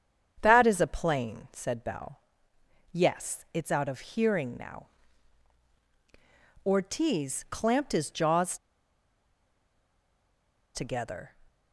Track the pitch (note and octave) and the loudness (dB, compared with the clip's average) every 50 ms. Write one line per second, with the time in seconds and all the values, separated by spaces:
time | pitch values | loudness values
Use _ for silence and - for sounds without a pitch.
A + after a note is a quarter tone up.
0 | _ _ _ _ _ _ _ - - G#3+ A3+ A#3+ B3 A#3 G#3 F3+ E3 - - - | _ _ _ _ _ _ _ 0 6 8 8 8 8 6 4 4 0 0 0 -2
1 | - E3+ D3+ C3+ A#2+ A2+ G#2 - - - - - - C#3 A#2+ A2+ - A2 - - | 0 0 0 0 -2 -4 -8 -12 -16 -18 -18 -8 -6 -6 -6 -4 -6 -8 -8 -8
2 | - - C#3+ _ _ _ _ _ _ _ _ _ _ _ _ _ _ _ - E3+ | -12 -14 -16 _ _ _ _ _ _ _ _ _ _ _ _ _ _ _ 0 2
3 | F3+ D3 - - - - - - - _ - E3+ D3+ - E3+ D3 D3 C#3+ C3 - | 2 2 2 0 -10 -10 -10 -10 -12 _ -8 -6 -2 0 -2 0 0 -2 -6 -10
4 | - - - A3+ A3+ A3 G#3 F3 C#3 B2 A#2 - - - - - - _ _ _ | -12 -8 -2 0 2 2 2 0 -2 -4 -8 -12 -14 -14 -16 -18 -20 _ _ _
5 | _ _ _ _ _ _ _ _ _ _ _ _ _ _ _ _ _ _ _ _ | _ _ _ _ _ _ _ _ _ _ _ _ _ _ _ _ _ _ _ _
6 | _ _ - - _ _ _ _ _ _ _ - _ G3 G3 G3 F#3 - - - | _ _ -20 -20 _ _ _ _ _ _ _ -4 _ 2 2 2 0 -2 -4 -2
7 | D#4+ D#4+ A#3+ D#3+ C#3 C3+ - - - - - - - A3 A#3+ C#4 C#4+ - - - | 0 2 2 0 -2 -4 -6 -10 -10 -10 -8 -2 0 2 2 2 0 0 -2 -2
8 | C#3+ - _ - E3 D#3 D#3+ F3 F3+ F3+ - - _ _ _ _ _ _ _ _ | -2 -2 _ 0 2 2 4 2 2 0 -6 -12 _ _ _ _ _ _ _ _
9 | _ _ _ _ _ _ _ _ _ _ _ _ _ _ _ _ _ _ _ _ | _ _ _ _ _ _ _ _ _ _ _ _ _ _ _ _ _ _ _ _
10 | _ _ _ _ _ _ _ _ _ _ _ _ _ _ _ - C#3 B2 C3 A#2+ | _ _ _ _ _ _ _ _ _ _ _ _ _ _ _ -10 -8 -6 -6 -6
11 | A#2 - F#2 F2+ - - _ - - - _ _ _ _ | -6 -6 -10 -12 -12 -16 _ -20 -20 -20 _ _ _ _